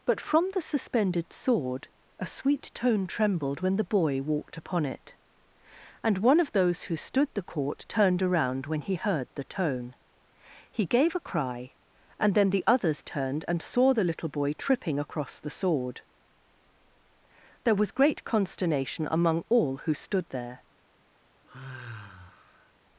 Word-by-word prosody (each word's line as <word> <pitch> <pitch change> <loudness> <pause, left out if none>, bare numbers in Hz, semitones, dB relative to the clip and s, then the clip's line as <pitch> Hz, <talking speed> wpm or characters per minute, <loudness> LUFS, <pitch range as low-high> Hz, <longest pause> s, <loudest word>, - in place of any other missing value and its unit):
But - - +1
from 325 +4 +2
the 380 - 0
suspended 205 - 0
sword 135 - 0 0.3
a - - -4
sweet 280 +1 +1
tone 225 -5 +1
trembled 175 -8 -1
when 185 +1 +1
the 215 - -2
boy 155 -10 +2
walked 150 +3 -4
upon 170 +1 -2
it, 135 - -8 0.9
and 220 -4 +2
one 255 - +6
of 335 -4 +1
those 180 -3 +2
who 170 - -3
stood 270 - +1
the 205 - -3
court 145 -4 -4
turned 190 -4 +3
around 135 -8 +1
when 155 +1 -3
he 190 +5 -2
heard 165 - -1
the 140 - -5
tone. 130 -8 -3 0.8
He 215 - -1
gave 275 - +3
a 360 - -5
cry, 130 -6 -4 0.4
and 210 -2 +3
then 200 -1 +4
the 195 -1 0
others 180 - +3
turned 140 +2 -4
and 170 -1 -1
saw 255 +7 +4
the 225 -5 +1
little 165 -2 -2
boy 145 0 -1
tripping 175 - -1
across 145 -1 -4
the 150 - -7
sword. 150 -8 -1 1.6
There 225 -4 +3
was 210 0 +2
great 280 +2 +2
consternation 165 - 0
among 165 0 +2
all 150 - +3
who 155 +2 -1
stood 185 +2 -1
there. 125 -1 -8
175 Hz, 150 wpm, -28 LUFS, 145-215 Hz, 1.6 s, one